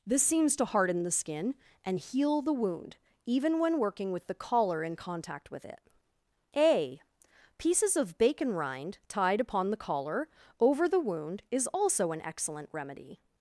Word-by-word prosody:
This 265 +2 +4
seems 310 -1 +5
to 255 - +2
harden 185 -6 +2
the 175 - -4
skin 165 - -1 0.3
and 185 -1 -2
heal 290 +8 0
the 310 +2 0
wound 205 - -4 0.3
even 295 +7 +1
when 330 0 +2
working 200 -4 -2
with 175 -1 -6
the 190 - -6
collar 185 -5 0
in 165 +1 -5
contact 175 -1 -10
with - - -12
it. - - -15 0.7
A 310 +2 +4 0.6
pieces 360 +3 +3
of 185 - -1
bacon 250 +2 +3
rind 150 +2 -6
tied 195 +2 +2
upon 195 -6 -1
the 215 - 0
collar 160 - -4 0.3
over 285 +8 +5
the 375 +1 +3
wound 180 - -5
is 260 +2 +1
also 325 - +2
an 160 - -8
excellent 155 -2 -5
remedy. 140 -3 -11
205 Hz, 165 wpm, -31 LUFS, -, 0.7 s, seems